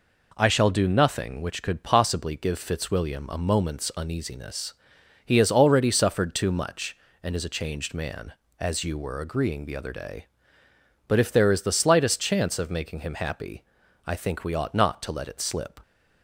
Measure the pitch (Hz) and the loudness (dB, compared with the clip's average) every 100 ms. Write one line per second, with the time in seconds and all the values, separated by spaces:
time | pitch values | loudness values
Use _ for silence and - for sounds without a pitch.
0 | _ _ _ - 110 - 107 101 95 101 | _ _ _ 0 2 6 4 4 2 4
1 | 143 - 58 65 85 - - 82 - 117 | 4 2 -10 -6 -8 -6 -6 -6 4 4
2 | 113 85 80 76 92 87 - 85 - 92 | 4 -2 -6 -4 -4 -4 -4 -6 -2 -2
3 | 80 69 71 80 87 107 85 76 - - | -2 -6 -8 -4 2 2 2 -4 -8 -6
4 | 82 82 - 64 50 - - _ _ _ | -6 -6 -8 -12 -12 -10 -12 _ _ _
5 | _ _ - 120 107 107 147 135 123 - | _ _ 2 4 6 6 8 6 4 2
6 | 104 - 87 - 98 90 - - - - | 2 2 -2 0 0 0 -4 -8 -12 -12
7 | _ _ 87 87 85 - 80 73 - 82 | _ _ -6 -4 -4 -6 -6 -6 -8 -6
8 | 76 - - - _ _ 90 82 85 76 | -6 -8 -14 -18 _ _ -4 -2 -4 -4
9 | 69 67 80 131 123 73 73 69 67 53 | -6 -8 -6 -2 -2 -2 -8 -8 -8 -10
10 | 50 50 - _ _ _ _ _ _ _ | -10 -12 -18 _ _ _ _ _ _ _
11 | - 110 117 117 104 98 101 - 156 165 | 0 2 4 6 6 4 2 2 4 4
12 | 127 - - 202 101 - 82 85 76 78 | 4 -2 0 0 0 -2 -4 -4 -6 -8
13 | 80 73 73 - - 52 _ _ _ _ | -8 -6 -6 -6 -10 -12 _ _ _ _
14 | - 85 - 82 87 82 - 107 95 - | -8 -4 -4 -4 -4 -4 -2 2 2 0
15 | - 76 - - - 82 - - _ _ | -8 -8 -10 -8 -6 -6 -8 -14 _ _
16 | _ _ | _ _